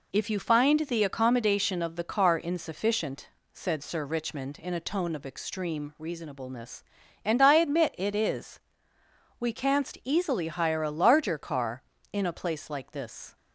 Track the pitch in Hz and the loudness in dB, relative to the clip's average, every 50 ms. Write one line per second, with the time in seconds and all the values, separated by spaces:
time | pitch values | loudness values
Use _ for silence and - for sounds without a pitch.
0 | _ _ - 202 214 - 214 202 - - 226 233 254 285 302 302 311 - 247 220 | _ _ -2 -2 0 0 -4 -4 2 2 4 4 6 4 4 2 2 0 2 2
1 | 202 196 - - 226 233 247 247 208 208 202 202 - - 190 175 170 165 165 170 | 2 0 2 2 2 4 4 4 2 2 2 2 0 -2 -2 -2 -2 -2 -4 -6
2 | 175 - - 220 196 180 165 156 - 175 180 170 - - 151 - - 226 220 - | -6 -4 0 2 4 4 4 2 0 -4 -4 -4 -6 -10 -8 0 0 0 0 0
3 | - 139 135 - - - _ _ _ _ _ - - 185 160 147 - - - 160 | -4 -6 -6 -8 -12 -20 _ _ _ _ _ -6 -2 -2 -2 -2 -4 -6 -4 -4
4 | 147 135 160 160 156 - - 143 131 135 147 - - 180 180 170 - - - 202 | -4 -2 -4 -4 -4 -6 -8 -6 -8 -8 -8 -8 -6 -4 -4 -4 -4 -4 -2 -2
5 | 175 170 160 143 143 139 - - - - - 190 185 170 160 151 147 147 147 - | -2 -2 -4 -4 -6 -10 -10 -10 -12 -10 -6 -4 -4 -4 -2 -4 -6 -8 -10 -10
6 | 156 165 170 165 170 151 135 139 131 127 131 120 117 - - - _ _ _ _ | -8 -8 -6 -8 -8 -12 -10 -10 -8 -8 -8 -8 -10 -12 -14 -20 _ _ _ _
7 | _ _ _ _ _ 202 233 247 269 277 302 320 339 294 285 330 330 262 - - | _ _ _ _ _ 0 4 6 6 8 8 6 4 4 2 2 2 2 0 -2
8 | 185 208 196 208 220 196 143 120 117 - - - _ _ _ _ _ _ _ _ | -4 -2 0 0 0 0 0 -2 -6 -12 -20 -20 _ _ _ _ _ _ _ _
9 | _ _ _ _ _ _ _ _ 240 240 - - - 269 277 285 269 - - - | _ _ _ _ _ _ _ _ -4 -4 -4 0 0 2 2 2 0 -2 -8 -12
10 | _ 247 285 339 359 - 262 196 160 165 - 180 170 160 160 160 156 151 151 156 | _ 0 0 0 2 2 0 0 0 -2 -2 0 0 0 2 0 -2 -2 0 4
11 | 175 220 277 311 - 214 165 143 - - 156 127 120 113 120 127 _ _ _ _ | 6 6 6 6 4 0 -4 -4 -4 -2 -2 0 0 -2 -4 -6 _ _ _ _
12 | _ _ - 202 196 175 165 - - 175 160 147 - - 151 139 131 _ - 147 | _ _ -4 -2 -2 -2 -4 -2 -4 -4 -4 -4 -6 -6 -6 -6 -6 _ -8 -8
13 | 123 110 - - - - _ _ _ _ | -8 -6 -10 -16 -18 -20 _ _ _ _